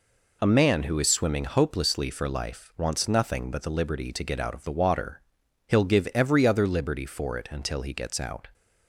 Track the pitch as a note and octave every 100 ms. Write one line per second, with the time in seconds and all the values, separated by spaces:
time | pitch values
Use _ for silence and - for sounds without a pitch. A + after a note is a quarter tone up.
0 | _ _ _ _ G2+ A#2 D3+ E2+ C#2 D#2
1 | D2 - E2 D2 C#2+ - D#3 - - -
2 | C2+ - C#2+ C2+ A#1 - - - E2 D#2
3 | - A2+ A2+ C2 B1+ D2 E2+ D#2+ D#2 C#2+
4 | B1 - C#2 C2+ A#1 C2+ - D2+ F#2 E2
5 | - - _ _ _ _ _ A2+ F#2 G#2
6 | F2 A#2 C3 D3 B2 G#2+ G2 F2 D2 C#2
7 | C2+ - C#2+ A#1+ - D2 C2 C#2+ C2+ -
8 | A#1+ - B1+ - - _ _ _